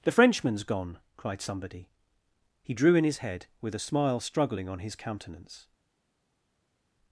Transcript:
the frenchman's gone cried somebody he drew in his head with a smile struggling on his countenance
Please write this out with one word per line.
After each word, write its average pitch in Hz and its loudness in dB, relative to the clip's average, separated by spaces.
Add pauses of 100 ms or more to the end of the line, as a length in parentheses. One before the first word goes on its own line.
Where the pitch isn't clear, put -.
the 165 4
frenchman's 151 4
gone 90 -4 (180)
cried 98 -6
somebody 92 -10 (720)
he 127 -6
drew 151 6
in 160 4
his 151 2
head 92 -8 (120)
with 110 -6
a 104 -8
smile 139 0
struggling 104 -2
on 92 -6
his 104 -8
countenance - -12 (1400)